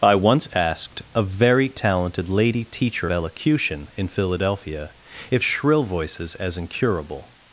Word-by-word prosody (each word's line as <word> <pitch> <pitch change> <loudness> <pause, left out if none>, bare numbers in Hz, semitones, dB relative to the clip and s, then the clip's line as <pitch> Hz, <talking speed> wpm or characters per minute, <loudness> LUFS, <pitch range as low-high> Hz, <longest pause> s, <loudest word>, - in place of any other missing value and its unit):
I 100 0 +8
once 110 +10 +4
asked 80 -1 -1
a 115 - +3
very 120 +7 +4
talented 90 -7 -1
lady 115 +4 +1
teacher 115 -6 -2
Elocution 85 - -1
in 95 -3 -3
Philadelphia 90 -5 -3 0.4
if 125 - +3
shrill 150 +1 +3
voices 85 -4 -5
as 90 -2 -4
incurable. 85 - -3
95 Hz, 130 wpm, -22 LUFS, 85-115 Hz, 0.4 s, I